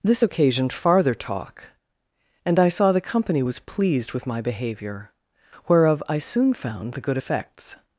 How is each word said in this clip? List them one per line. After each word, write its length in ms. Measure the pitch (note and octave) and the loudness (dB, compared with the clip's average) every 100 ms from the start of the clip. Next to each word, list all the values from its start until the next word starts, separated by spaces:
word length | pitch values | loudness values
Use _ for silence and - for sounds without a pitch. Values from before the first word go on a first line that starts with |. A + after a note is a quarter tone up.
This 200 | G3 A#3 | 2 2
occasioned 500 | G#3+ - C#3+ B2 C3 | 2 2 2 2 -2
farther 420 | - F3 F#3 C#3+ | 0 2 4 2
talk; 520 | A#2 - G2 - - - _ _ _ _ _ _ _ | -2 -6 -8 -8 -18 -20 _ _ _ _ _ _ _
and 120 | - F3 | 0 4
I 120 | F3+ | 4
saw 220 | - G3 | 4 2
the 100 | F#3 | 2
company 420 | - A#3+ A3 D#3 | 0 -2 0 0
was 160 | B2 B2 | 0 -4
pleased 560 | - - G2+ C3+ A2+ | -8 -2 0 0 -2
with 140 | B2+ - | -6 -6
my 140 | A#2 | -4
behaviour, 720 | A2+ G#2+ B2 G#2+ G#2 G2+ G2+ _ _ _ _ - - | -6 -4 -8 -6 -10 -10 -14 _ _ _ _ -20 2
whereof 360 | E3+ D#3+ D3+ - | 4 4 2 -2
I 120 | D3+ | -4
soon 340 | - A#3+ C4 | -2 2 2
found 400 | B3 A#2+ A2 G#2+ | 0 -4 -6 -8
the 80 | B2 | -6
good 160 | A#2 | -4
effects. 640 | C3 - C3+ - - - - _ | -4 -4 -6 -6 -18 -18 -18 _